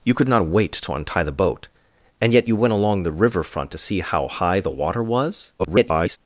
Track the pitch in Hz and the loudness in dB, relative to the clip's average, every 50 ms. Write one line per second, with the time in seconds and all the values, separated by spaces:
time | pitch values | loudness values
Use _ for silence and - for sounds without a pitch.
0 | _ 120 120 - 135 131 123 113 90 78 85 107 104 82 - - - - 76 71 | _ 0 2 2 2 2 2 2 2 2 2 0 0 0 -4 -8 -6 -4 -6 -6
1 | 76 - - 92 82 73 69 71 95 82 60 - - - _ _ _ _ _ _ | -6 -4 -2 -2 -2 -2 0 0 0 0 0 -4 -12 -20 _ _ _ _ _ _
2 | _ _ _ _ 113 117 117 123 120 117 113 104 120 120 110 101 104 104 104 98 | _ _ _ _ 0 4 4 4 4 4 0 2 2 2 2 2 2 2 2 0
3 | 87 82 76 82 110 120 110 90 76 - - - 69 73 - 78 - - 107 92 | -2 -2 0 2 2 2 2 0 -4 -4 -6 -8 -6 -6 -6 -6 -4 -2 -2 -4
4 | 87 - - 80 69 67 - - 92 87 92 98 - 78 67 - 73 82 92 117 | -2 -2 -2 -2 -2 -4 -4 -2 0 2 2 0 0 -2 -4 -2 -4 -2 -2 -2
5 | 113 113 117 123 139 165 208 - - - _ - - - 80 131 113 - - 80 | -2 0 0 0 -2 -2 -6 -8 -12 -12 _ -6 -4 2 2 2 2 4 2 2
6 | 82 82 - - _ | 2 0 -2 -6 _